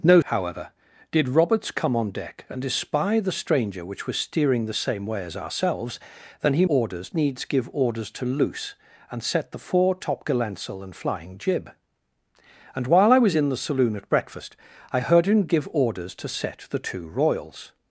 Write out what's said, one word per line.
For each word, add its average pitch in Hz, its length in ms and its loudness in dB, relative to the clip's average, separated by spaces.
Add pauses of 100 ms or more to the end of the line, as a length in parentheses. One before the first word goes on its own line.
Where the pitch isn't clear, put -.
No 175 200 8
however, 87 480 -4 (380)
did 151 200 2
Roberts 170 420 2
come 131 240 0
on 110 160 -2
deck 90 380 -10
and 127 160 -6
espy 170 540 -2
the 185 120 -2
stranger 101 540 -2
which 98 200 -8
was 123 120 -4
steering 131 480 0
the 107 80 -6
same 101 320 -4
way 104 180 -4
as 87 140 -8
ourselves 110 600 -4 (440)
than 143 100 4
he 165 140 4
orders 117 500 0
needs 147 300 0
give 123 280 0
orders 117 400 0
to - 140 -6
loose 127 480 -2 (380)
and 123 100 -6
set - 300 -2
the 131 80 -10
fore 185 340 2
topgallantsail 120 880 -2
and 95 140 -12
flying 92 420 -4
jib; 165 320 -2 (1040)
and 123 140 -2
while 190 240 6
I 254 80 6
was 196 160 4
in 143 140 2
the 131 60 0
saloon 127 380 0
at 101 140 -8
breakfast, - 480 -2 (360)
I 127 60 0
heard 165 280 4
him 208 180 4
give 151 260 0
orders 101 460 -2
to - 120 -10
set - 420 -8
the 135 100 -2
two 87 260 -6
royals. 90 680 -2 (180)